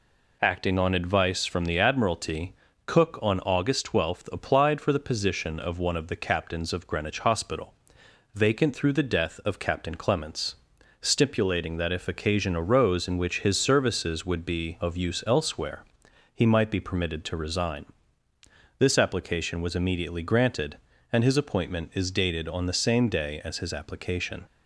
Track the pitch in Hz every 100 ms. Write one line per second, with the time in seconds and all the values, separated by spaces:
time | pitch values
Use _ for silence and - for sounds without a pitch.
0 | _ _ _ _ 101 90 98 95 92 92
1 | 87 98 92 90 - 90 85 85 113 135
2 | 101 82 - 78 90 - _ _ - 165
3 | 160 - 107 92 - 92 98 131 - -
4 | 80 90 - - - 135 147 151 - 143
5 | - 117 98 - 82 80 85 85 87 85
6 | 82 - - 85 - 82 80 90 - 80
7 | 76 - 117 110 - 80 - _ _ -
8 | - _ _ 101 107 113 156 - 143 139
9 | 135 92 80 - 104 98 - 78 - 82
10 | - 92 78 - - - _ _ _ _
11 | - - 143 - 95 87 80 82 85 90
12 | - 87 107 104 95 85 87 127 110 90
13 | - 90 90 - 104 95 - 139 127 -
14 | 85 80 90 87 85 85 82 80 87 85
15 | 90 85 - 135 151 - 73 73 - _
16 | - _ _ - 117 110 110 95 - 90
17 | 85 78 - 82 78 85 85 73 - _
18 | _ _ _ _ _ _ _ _ 131 -
19 | 104 92 - 85 - 85 85 87 92 87
20 | 82 87 82 113 123 - 73 - _ _
21 | _ 117 120 139 143 98 82 87 80 104
22 | 92 95 92 82 82 90 90 - - 120
23 | 120 92 73 76 - - 87 78 76 80
24 | - 90 - - - _